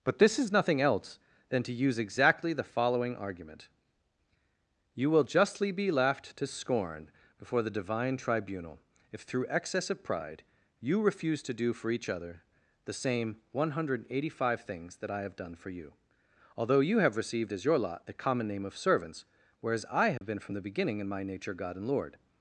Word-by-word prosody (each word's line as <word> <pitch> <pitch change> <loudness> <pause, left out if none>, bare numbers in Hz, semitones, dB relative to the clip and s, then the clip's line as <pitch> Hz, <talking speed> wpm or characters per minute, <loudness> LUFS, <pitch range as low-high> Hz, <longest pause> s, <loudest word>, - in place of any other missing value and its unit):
But - - 0
this 215 +5 +8
is 250 -8 +1
nothing 180 -8 +4
else 135 - +2 0.3
than 130 -1 +1
to 125 - -6
use 130 -1 +1
exactly 140 - +5
the - - -2
following 120 +1 +1
argument: 90 -7 -11 1.2
"You 135 +5 +1
will 155 -2 +7
justly 200 +4 +3
be 195 0 0
laughed 135 -1 +2
to 140 - -3
scorn 95 - -3 0.3
before 120 -2 -1
the 110 -1 -3
Divine 115 +6 -1
tribunal 95 - -3 0.3
if - - -12
through 125 0 -3
excess 180 +3 -1
of 195 - -4
pride - - -5 0.4
you 170 - +1
refuse 175 -7 +1
to 130 - -5
do 120 0 0
for 115 0 -5
each 120 0 -2
other 85 -1 -6 0.4
the - - -7
same, 115 -4 -2
one 150 +5 0
hundred 135 -7 -2
eighty 140 +5 -3
five 120 -4 +2
things 85 +1 -11
that 105 - -8
I 100 0 -3
have 100 -2 -7
done 85 -3 -11
for 95 +3 -12
you, 85 -6 -12 0.6
although 130 +4 +4
you 195 +12 +5
have 110 - +5
received 115 -1 -2
as 100 -3 -5
your - - +5
lot - - -5
the - - -11
common 125 -4 0
name 100 -1 -5
of 100 - -9
servants, - - +1 0.4
whereas 115 -1 -1
I - - +5
have 95 - -5
been 110 -2 -4
from 100 - -9
the 100 0 -6
beginning 105 +2 -1
in 100 -1 -5
My 100 -1 -5
nature 95 +1 -7
God 90 +1 -7
and 100 +4 -8
Lord." 140 - -2
120 Hz, 195 wpm, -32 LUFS, 100-140 Hz, 1.2 s, this